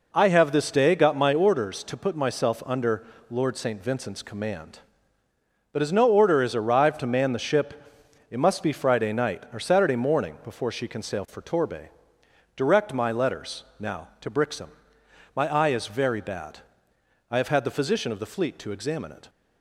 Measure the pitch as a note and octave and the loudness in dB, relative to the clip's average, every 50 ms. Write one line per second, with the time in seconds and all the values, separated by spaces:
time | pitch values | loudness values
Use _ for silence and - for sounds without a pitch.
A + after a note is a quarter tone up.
0 | _ _ - E3 G3 G3+ F3 E3+ E3 C#3+ D3 D3+ - - - C#3+ C3+ D#3 F#3 E3 | _ _ 2 2 4 6 6 6 4 6 4 0 0 2 2 4 4 4 6 6
1 | D3+ D3+ D3 C3+ C#3 C#3 C#3+ D#3 F#3 G#3+ F#3+ C#3 G#2+ F#2+ F#2 - - - - C3 | 4 4 4 4 2 2 4 4 4 2 2 2 -2 -4 -6 -12 -12 -12 -12 -6
2 | - G3 F3+ D3+ C#3 B2 - - C#3 A#2 A2+ - - C3+ B2+ C3 A#2+ A#2 A2 G#2+ | -6 -6 -4 -2 -2 -2 -2 0 0 0 0 -2 -4 -6 -4 -2 0 0 -2 -2
3 | - - - - _ _ A#2 A#2+ C3 C3 A#2 - - B2 G#2+ G2+ G2 A#2+ C3+ B2 | -6 -18 -20 -20 _ _ -4 -2 -2 -2 -2 -4 -6 -6 -8 -6 -6 -6 -6 -4
4 | - B2 G2 - - - G#2+ G2+ G#2+ A2 G2+ E2 D#2 D#2 - - _ _ _ _ | -6 -10 -12 -12 -14 -12 -8 -6 -6 -6 -6 -8 -12 -16 -20 -20 _ _ _ _
5 | _ _ _ _ _ _ _ _ _ _ _ _ _ _ _ C#3+ D3 D3 F3 G#3+ | _ _ _ _ _ _ _ _ _ _ _ _ _ _ _ -2 -2 2 4 4
6 | B3 B3 G#3 G3+ G#3+ G3 D#3+ C#3 B2+ A#2+ A#2 A#2 G#2+ A2+ A#2+ C3 C#3+ D3+ D3 - | 4 6 6 6 6 6 6 4 4 2 0 -2 0 2 4 4 4 4 2 0
7 | C#3+ A#2+ A#2+ B2+ C3+ C3+ B2 A2 - - - D3 C#3 - - - - - _ _ | -4 0 0 0 0 0 -2 -4 -2 0 0 0 0 0 -10 -20 -20 -20 _ _
8 | _ _ _ _ _ _ A2+ A#2+ D3 F#3 F#3+ - - D#3+ C#3 - - C3 B2 A#2 | _ _ _ _ _ _ -4 2 2 2 2 2 -4 -4 -4 0 2 2 2 2
9 | A2 G#2+ G#2+ A#2 B2 A2 F#2 - - - - A2 - - F3+ G3 G3+ D#3 B2+ A#2 | 2 0 0 -2 -2 -2 -4 -6 -12 -16 -14 -12 0 2 2 4 4 2 0 0
10 | B2 C#3 D#3 D3 G#2 E2 D2 - - A#2+ - - C3+ A#2 - - B2 A2 - A#2 | 0 0 0 0 -2 -4 -10 -14 -16 -16 -10 -6 -6 -6 -4 -6 -10 -8 -8 -10
11 | - - - G#2 F#2+ - - G#2 - - - E3+ D#3+ - F2 D#2 D#2 - _ _ | -8 -6 -6 -6 -6 -8 -14 -18 -8 -4 -2 -2 -2 -4 -6 -14 -14 -18 _ _
12 | _ _ _ _ _ _ _ _ _ _ _ - C3+ C#3 F#3 G#3+ G#3 G#3 C#3 B2+ | _ _ _ _ _ _ _ _ _ _ _ -2 2 4 4 4 2 0 -4 -2
13 | A#2+ A#2 A2+ A#2 C3 B2+ F#2+ D2+ C#2+ - - - - _ _ _ G#2 G#2 G2 E2+ | -2 0 0 0 0 0 -2 -4 -10 -12 -14 -14 -16 _ _ _ -8 -8 -8 -8
14 | - - _ _ - C3+ G#2+ C#3+ D3+ - - - F#2+ D#2 - _ _ _ _ _ | -12 -18 _ _ -12 -4 -2 -2 -2 -2 -4 -14 -14 -16 -18 _ _ _ _ _
15 | _ _ _ - - _ _ C3 C#3+ D3+ D3 D3+ D#3 D3+ C3 A2+ - - G#2 B2+ | _ _ _ -20 -20 _ _ -4 -2 0 2 2 2 2 0 -2 -4 -6 -2 -2
16 | C3+ C3 A#2 G#2+ F#2+ G#2 G2 E2+ D#2 D2+ - - - _ _ _ _ _ _ _ | 0 0 0 -2 -6 -8 -10 -10 -10 -14 -16 -20 -20 _ _ _ _ _ _ _
17 | _ _ _ _ _ _ A#2+ B2 B2 - D3 C#3 A#2+ B2+ - - C#3 C#3+ G#3+ - | _ _ _ _ _ _ -2 -2 0 2 0 0 0 0 -2 -2 -2 0 -2 -2
18 | - B2+ A2 F#2+ G#2+ - - - F3+ C3+ - - - G#2+ G2+ F#2 G2 C3+ D#3+ D#3 | -2 -6 -6 -6 -8 -10 -4 -4 -4 -4 -4 -10 -10 -10 -10 -6 -6 -6 -6 -6
19 | G2 D#2 C#2+ - - - _ _ _ _ _ _ | -8 -12 -14 -20 -20 -20 _ _ _ _ _ _